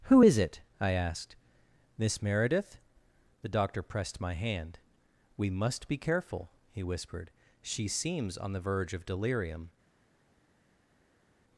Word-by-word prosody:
"Who 260 -1 +12
is 220 - +11
it?" 90 -7 0 0.2
I 95 -1 +2
asked. 90 -2 -2 0.6
"Miss 110 -1 +1
Meredith?" 115 - +2 0.6
The - - -7
doctor - - 0
pressed - - -5
my 90 -1 -4
hand. 90 -3 -4 0.6
"We 100 -1 0
must 110 +7 -2
be 145 - -1
careful," 160 - -2 0.2
he 100 -4 -7
whispered. 90 0 -7 0.3
"She 110 - -3
seems 120 - -1
on 100 -1 -6
the 95 - -4
verge 95 -1 -2
of 90 0 -7
delirium." 95 -5 -3
100 Hz, 130 wpm, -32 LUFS, 90-120 Hz, 0.6 s, Who